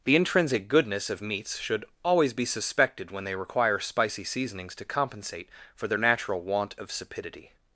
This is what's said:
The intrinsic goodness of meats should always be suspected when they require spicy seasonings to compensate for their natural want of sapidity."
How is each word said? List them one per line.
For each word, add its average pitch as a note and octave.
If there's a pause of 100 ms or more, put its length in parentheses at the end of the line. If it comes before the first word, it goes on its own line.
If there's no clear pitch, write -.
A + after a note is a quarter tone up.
The C3+
intrinsic D#3
goodness A2+
of -
meats G#2
should A2 (180)
always E3+
be B2
suspected A2
when G2
they F#2+
require G#2
spicy G#2+
seasonings G2
to -
compensate G#2+ (260)
for A2+
their G#2
natural A2
want G2+
of G#2+
sapidity." - (240)